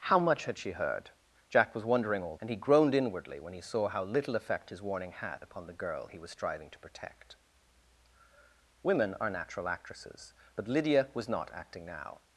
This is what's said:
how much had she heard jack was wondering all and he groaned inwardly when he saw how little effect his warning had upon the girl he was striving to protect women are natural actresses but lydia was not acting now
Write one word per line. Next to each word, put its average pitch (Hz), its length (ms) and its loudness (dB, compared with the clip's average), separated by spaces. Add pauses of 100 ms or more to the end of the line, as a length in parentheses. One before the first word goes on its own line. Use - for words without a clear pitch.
how 196 120 6
much 170 280 4
had 117 120 -4
she - 140 -6
heard 78 400 -4 (360)
jack - 280 6
was 107 100 -4
wondering 107 380 2
all 82 180 -6
and 110 100 -8
he 113 60 -2
groaned 143 360 8
inwardly 92 460 0
when 82 140 -12
he 90 80 -10
saw 104 260 0
how 98 160 -2
little 123 320 -2
effect - 360 -2
his 95 120 -12
warning 92 300 -6
had 82 300 -10
upon 87 240 -14
the 87 140 -14
girl 80 260 -4
he 95 120 -16
was 82 140 -14
striving 78 380 -6
to - 80 -20
protect - 580 -18 (1500)
women 131 380 2
are 110 100 0
natural 90 380 -6
actresses - 680 -10 (220)
but 101 100 -6
lydia 139 480 4
was 117 140 -4
not 98 240 -2
acting 87 320 -12
now 73 380 -12 (140)